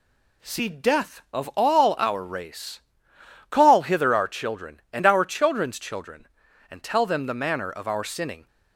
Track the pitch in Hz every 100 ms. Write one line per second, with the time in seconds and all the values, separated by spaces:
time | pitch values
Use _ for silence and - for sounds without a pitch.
0 | _ _ _ _ - - 233 147 226 294
1 | - - _ 123 139 - 254 320 254 -
2 | 131 101 90 92 82 - - - _ _
3 | _ _ - - _ 269 302 226 139 180
4 | 135 113 95 - 117 107 82 76 _ -
5 | 196 196 180 - 302 262 143 - - 101
6 | 85 76 _ _ _ _ _ 92 - 226
7 | 220 156 131 120 147 156 95 - 104 107
8 | 104 - 165 82 _ _ _